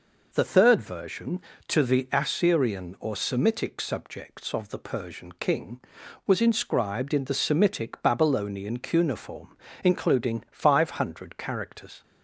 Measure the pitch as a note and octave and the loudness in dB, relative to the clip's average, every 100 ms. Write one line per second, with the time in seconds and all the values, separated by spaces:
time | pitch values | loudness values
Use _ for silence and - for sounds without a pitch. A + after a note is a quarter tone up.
0 | _ _ _ - C3+ F#3 A#3 G3+ G#2+ F2 | _ _ _ -2 4 6 6 4 0 -10
1 | E2+ - C3 F3+ - - - D#3+ B2+ B2+ | -10 -8 -6 -6 -8 -20 -2 0 4 2
2 | B2+ C#3 C#3+ - F3 E3 B2 F#2+ F2+ F2+ | 2 -2 -2 0 2 4 2 -2 -8 -8
3 | A2 G#2 - B2+ F#3 A3 - - - G2+ | -8 -6 -4 2 0 0 -6 -6 -6 -6
4 | - - - - - A2+ G#2 A2+ - A2 | -8 -16 -14 -14 -6 -6 -6 -12 -6 -6
5 | F2+ - - - - D#3 F2+ B2 - - | -6 -12 -16 -6 -2 -2 -4 -14 -16 -20
6 | - - - F#3 A#3 A3 - C3+ G2+ G#2 | -20 -10 0 4 4 2 0 0 0 -4
7 | C#3+ D3 C3+ - - D3+ G3+ - A2+ - | -2 -2 0 -4 0 4 4 2 -8 0
8 | C#3 B2 D#3+ B2 G2+ G2 G2 B2 - E3 | 0 4 2 2 -2 -4 -4 -6 0 2
9 | E3+ A2 - D#2+ D#2+ _ - - F#3 F3+ | 2 -2 -8 -14 -14 _ -20 0 2 2
10 | F3 C3 A#2 A2+ - _ D3+ C#3+ E3 - | 2 2 2 -4 -8 _ 4 4 2 -2
11 | A2 E2 F2 - - A#2 G2 - F#2+ - | -4 -4 -14 -10 -6 -6 -8 -12 -18 -20
12 | _ _ | _ _